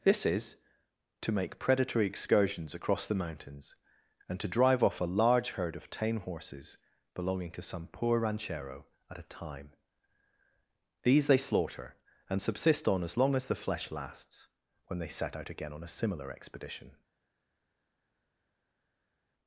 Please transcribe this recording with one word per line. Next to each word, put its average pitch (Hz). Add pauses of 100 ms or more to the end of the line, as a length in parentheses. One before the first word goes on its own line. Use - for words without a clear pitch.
This -
is, 92 (640)
to -
make 98
predatory 127
excursions 95
across 92
the 107
mountains, 78 (520)
and 92
to -
drive 123
off 107
a 87
large 117
herd 85
of -
tame 110
horses, 78 (340)
belonging 90
to -
some 85
poor 117
ranchero, 78 (240)
at -
a 80
time; 71 (1300)
these 135
they 135
slaughter, 82 (320)
and 98
subsist -
on 95
as 85
long 135
as 131
the 101
flesh -
lasts, - (380)
when 90
they 82
set 78
out 78
again 76
on 78
a 85
similar 76
expedition. - (2500)